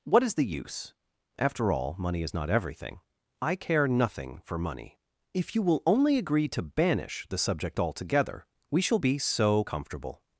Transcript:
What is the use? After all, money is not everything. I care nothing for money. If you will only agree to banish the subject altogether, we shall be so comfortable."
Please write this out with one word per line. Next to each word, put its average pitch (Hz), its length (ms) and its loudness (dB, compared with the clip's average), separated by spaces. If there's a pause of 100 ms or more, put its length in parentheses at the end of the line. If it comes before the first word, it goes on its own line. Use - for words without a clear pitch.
What 208 200 6
is 240 100 -2
the 143 140 2
use? - 480 -8 (440)
After 117 340 0
all, 69 260 -2
money 87 240 -2
is 78 100 -4
not 78 160 -4
everything. 82 520 -2 (420)
I 151 120 -2
care 156 320 0
nothing 123 580 0
for - 120 -6
money. 69 420 -6 (360)
If 185 200 -4
you 220 60 2
will 175 260 2
only 277 300 4
agree 151 320 2
to 117 140 -4
banish 110 680 -2
the 92 80 -4
subject 87 420 -2
altogether, 92 680 -2 (240)
we 156 100 2
shall 214 180 2
be 143 220 2
so 107 460 2
comfortable." 71 600 -8 (180)